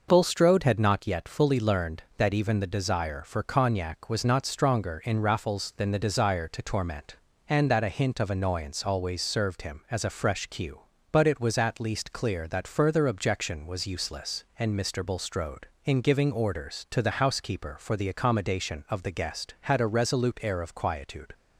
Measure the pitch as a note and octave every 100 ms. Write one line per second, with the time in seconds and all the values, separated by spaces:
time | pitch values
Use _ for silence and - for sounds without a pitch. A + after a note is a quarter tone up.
0 | - F3+ F3 - E3+ F#3 C#3 G#2 G#2+ G2+
1 | - F2 - - D3 C3 G#2+ F#2+ E2+ E2
2 | - - G#2 G#2 G#2+ G#2 F#2+ G#2 F#2 F2+
3 | E2 C#2+ - A2 - C#3+ B2+ G#2+ D#2+ -
4 | - A2+ A#2+ C3 - - C#3+ A#2+ F#2 D#2+
5 | - A2 G#2+ A2 G#2+ G2+ - - G2+ G2+
6 | G#2+ G2 G#2 F2+ E2 - - G#2 F2 D2
7 | - - _ _ - D3 C#3+ A2+ G#2+ -
8 | C3+ - G2+ F#2+ F#2+ F2 D2 - G2+ F#2+
9 | F2+ F2 - A#2 G2+ F2+ D#2+ D2+ _ A2+
10 | - - A2+ F#2 - - D#2+ - _ _
11 | _ D#3 D#3 C#3+ A#2 A#2 A2+ - A2+ G#2+
12 | - - A#2+ F2+ D#2+ F#2 - - D3+ D#3+
13 | C#3+ G2 A#2 G2+ - E2 E2 F2+ F#2+ F2+
14 | - D2+ - - - - A2+ G2+ F#2+ -
15 | F#2 F#2 - F#2 D#2 C2+ - _ - C3+
16 | D3 C#3 C#3+ A2+ G#2+ E2+ C#2+ - - -
17 | A2 - C3+ - - F#2 D2+ D2 - G#2
18 | G2 - B2+ A2 G2 F#2 - D2+ - G#2
19 | G2 F2 D#2+ - - - - C3+ A2+ A2+
20 | A#2 C3+ A#2+ - A2 F2+ E2+ - F#2+ D#2+
21 | C2+ - - - _